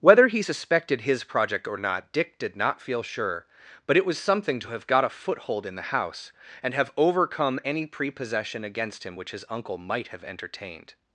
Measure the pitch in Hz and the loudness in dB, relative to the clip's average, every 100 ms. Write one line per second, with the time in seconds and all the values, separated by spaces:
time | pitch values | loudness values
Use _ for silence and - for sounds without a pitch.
0 | 170 214 254 220 196 151 - 165 - 131 | 12 10 8 4 -2 -4 0 0 2 -2
1 | 113 127 - 120 107 101 - 101 98 92 | 2 0 0 0 2 0 -4 -4 -2 -4
2 | _ 147 165 _ 110 95 113 - - 120 | _ -2 -4 _ -10 -2 -2 -2 -6 -6
3 | 113 - 104 85 _ _ - - - 180 | -6 -4 -4 -4 _ _ -20 -14 4 4
4 | 190 156 - 202 208 127 - 117 - 131 | 4 -2 2 2 0 -4 -6 -10 2 2
5 | 127 - - 165 - 107 98 92 - 131 | 2 -2 -6 -4 -4 -4 -4 -10 -4 -2
6 | 90 - - _ - - 127 135 127 - | -4 -8 -18 _ -20 -8 -4 -2 -2 2
7 | 160 180 170 - 139 131 139 156 156 - | 2 4 0 0 -2 -2 -4 -6 -6 -6
8 | 139 139 120 110 107 117 104 104 113 - | -6 -6 -4 -4 -4 -8 -6 -4 -6 -6
9 | 98 90 92 104 - 113 113 90 90 117 | -12 -10 -10 -12 -8 -8 -6 -10 -4 -6
10 | - 87 87 92 90 - 98 82 - _ | -6 -14 -14 -12 -14 -12 -14 -16 -20 _
11 | _ | _